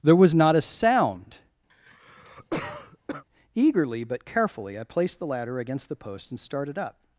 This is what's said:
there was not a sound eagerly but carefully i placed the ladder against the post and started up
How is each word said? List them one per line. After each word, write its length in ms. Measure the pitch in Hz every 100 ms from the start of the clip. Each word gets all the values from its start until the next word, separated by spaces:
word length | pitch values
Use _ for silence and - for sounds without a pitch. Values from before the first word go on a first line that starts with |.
there 120 | 147
was 180 | 175 185
not 220 | 160 156
a 60 | 160
sound 760 | - - 226 254 131 92 92 - _ _ _ _ _ _ _ - - - - - - 587 - _ - - _ _ _
eagerly 480 | 226 302 220 139 113
but 220 | 117 123
carefully 520 | - 226 214 - 98 101
i 40 |
placed 360 | 117 - 180 -
the 80 | 160
ladder 320 | 127 117 127
against 300 | 120 135 -
the 60 |
post 360 | - 107 98 -
and 80 | 123
started 380 | - 139 143 151
up 280 | 156 _ _